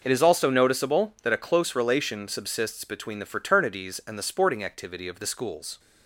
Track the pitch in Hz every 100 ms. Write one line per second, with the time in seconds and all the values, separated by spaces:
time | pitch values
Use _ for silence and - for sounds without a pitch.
0 | 131 131 160 175 143 127 127 131 135 156
1 | 214 _ 120 113 - 170 170 127 120 131
2 | - 107 101 - 101 - 110 - - 104
3 | - 104 95 107 - 196 135 95 92 -
4 | - 104 - - 190 110 95 - 92 90
5 | 90 87 104 - 117 78 - - _ _